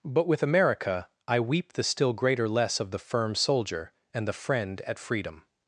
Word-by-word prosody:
But 160 +2 +1
with 155 -2 +2
America 150 - +3 0.2
I 120 0 +3
weep 155 +10 -1
the - - -2
still 135 -4 +2
greater 120 0 +2
less 115 -1 +2
of 95 - -5
the - - -5
firm 110 -3 -2
soldier 105 - +1 0.2
and 110 -2 -4
the 105 - -1
friend 105 -9 -3
at - - -6
freedom. - - -5
120 Hz, 190 wpm, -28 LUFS, 105-145 Hz, 0.2 s, America